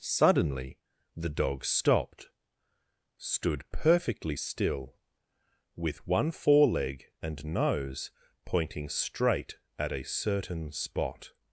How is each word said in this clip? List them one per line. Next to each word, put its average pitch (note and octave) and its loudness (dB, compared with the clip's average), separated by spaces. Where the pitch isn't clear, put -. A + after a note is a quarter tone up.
Suddenly D#2+ 2
the E2 -2
dog C#2 0
stopped - 0
stood - -2
perfectly B2+ 2
still, C#2+ -4
with E2 -4
one G#2+ 2
foreleg F2+ 2
and D2+ -4
nose D#2 -2
pointing D2+ -2
straight - -2
at D2+ -2
a C2+ -4
certain F2 -4
spot. - -6